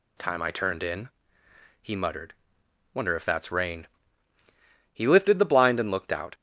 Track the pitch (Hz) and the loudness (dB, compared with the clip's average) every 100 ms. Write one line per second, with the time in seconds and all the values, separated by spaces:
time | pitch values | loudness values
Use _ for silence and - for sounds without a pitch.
0 | _ _ - 85 82 - 95 82 87 90 | _ _ -8 -6 -6 -4 -6 -4 -6 -8
1 | 123 _ _ _ _ _ _ _ - 101 | -12 _ _ _ _ _ _ _ -10 -6
2 | 87 78 82 - _ _ _ _ _ - | -4 -6 -16 -20 _ _ _ _ _ -6
3 | 98 82 - 82 - 90 90 85 80 _ | -4 -2 -2 -4 -4 -4 -4 -8 -16 _
4 | _ _ _ _ _ _ _ _ _ - | _ _ _ _ _ _ _ _ _ -4
5 | 117 175 - 185 185 135 127 120 107 95 | 4 6 6 2 6 6 6 4 0 -4
6 | - 76 78 - | -2 -6 -6 -14